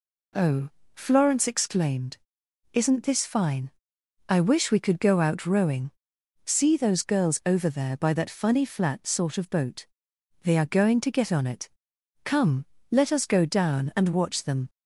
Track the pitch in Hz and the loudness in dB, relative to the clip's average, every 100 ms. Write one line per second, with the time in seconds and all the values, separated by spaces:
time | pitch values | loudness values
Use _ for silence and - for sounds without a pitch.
0 | _ _ _ 202 170 139 139 _ - - | _ _ _ 0 0 0 -4 _ -20 -14
1 | - 269 285 262 - 240 - 196 156 131 | 2 4 4 2 -2 -4 -2 0 0 -2
2 | 127 - _ _ _ _ _ 240 226 262 | -6 -12 _ _ _ _ _ -2 0 0
3 | 269 262 - 226 165 135 131 _ _ _ | 0 -4 -2 -2 -2 -2 -6 _ _ _
4 | _ _ - 180 175 311 - 202 - 175 | _ _ 0 2 4 2 2 0 0 2
5 | 202 185 156 - 175 202 175 131 135 _ | 2 4 2 0 -2 0 0 -2 -6 _
6 | _ _ _ _ - - 294 311 226 180 | _ _ _ _ -6 0 2 2 2 0
7 | - 202 175 147 180 185 170 143 135 135 | 0 0 0 0 0 0 0 -2 -4 -2
8 | 156 160 - - 214 247 277 - 170 131 | 0 0 -4 -4 0 0 -2 -2 -2 -2
9 | - - 170 202 180 175 127 - - _ | -6 -4 -2 -4 -4 -2 -2 -6 -20 _
10 | _ _ _ _ 175 165 151 190 208 233 | _ _ _ _ 0 0 2 2 2 2
11 | 269 262 226 160 127 120 - _ _ _ | 0 -2 -2 -2 -2 -6 -14 _ _ _
12 | _ _ - 294 202 135 - - _ 240 | _ _ -4 0 2 0 -6 -20 _ 0
13 | 277 294 - 190 160 208 175 135 135 - | 0 -2 0 0 2 0 0 -2 -2 0
14 | 185 175 170 - - 135 127 _ | 0 0 -2 -4 -4 -4 -6 _